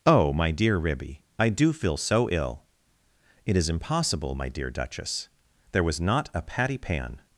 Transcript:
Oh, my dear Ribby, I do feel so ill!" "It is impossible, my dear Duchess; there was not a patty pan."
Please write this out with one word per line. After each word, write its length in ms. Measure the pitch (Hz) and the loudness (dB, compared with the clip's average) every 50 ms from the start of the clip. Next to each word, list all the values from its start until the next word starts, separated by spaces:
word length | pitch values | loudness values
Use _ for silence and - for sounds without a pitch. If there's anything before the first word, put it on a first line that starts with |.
| _ | _
Oh, 280 | 160 165 123 80 71 71 | 6 6 8 6 4 4
my 160 | 76 82 82 | 2 2 0
dear 280 | 80 76 110 113 107 | 2 2 2 2 2
Ribby, 440 | 87 80 82 71 65 67 65 71 - _ _ _ | 2 0 0 -2 -2 -6 -12 -14 -16 _ _ _
I 120 | - 110 117 | 0 0 0
do 220 | 101 - 147 160 | 4 4 2 2
feel 240 | 151 - - 90 73 | 2 0 -2 -2 -2
so 320 | 71 - - 104 113 120 - | -2 -2 0 2 2 2 2
ill!" 320 | 87 82 69 62 58 - _ _ _ _ _ _ _ _ _ _ _ _ _ _ _ _ _ | 0 -2 -2 -4 -6 -10 _ _ _ _ _ _ _ _ _ _ _ _ _ _ _ _ _
"It 100 | - 98 | 2 2
is 140 | 92 80 80 | 2 2 2
impossible, 640 | 82 82 - - 151 165 160 - - 78 73 67 67 | -2 -4 -4 -2 -2 -2 0 -2 -2 -4 -4 -6 -6
my 160 | 67 67 65 | -6 -6 -6
dear 220 | 67 76 67 64 | -6 -6 -8 -6
Duchess; 580 | 60 69 62 - - - 82 - - - - _ _ _ _ _ _ _ _ - | -6 -6 -8 -8 -8 -10 -8 -8 -8 -8 -10 _ _ _ _ _ _ _ _ -2
there 100 | - 98 | 0 2
was 160 | 85 82 78 82 | 2 2 0 0
not 300 | 85 95 113 147 147 - | 0 0 0 0 -2 -2
a 80 | - 85 | -6 -6
patty 360 | 78 - - - 123 135 139 | -6 -4 -4 -2 -2 -2 -2
pan." 440 | 123 - - 87 69 62 60 - - _ _ _ | -6 -4 -4 -4 -4 -4 -8 -12 -14 _ _ _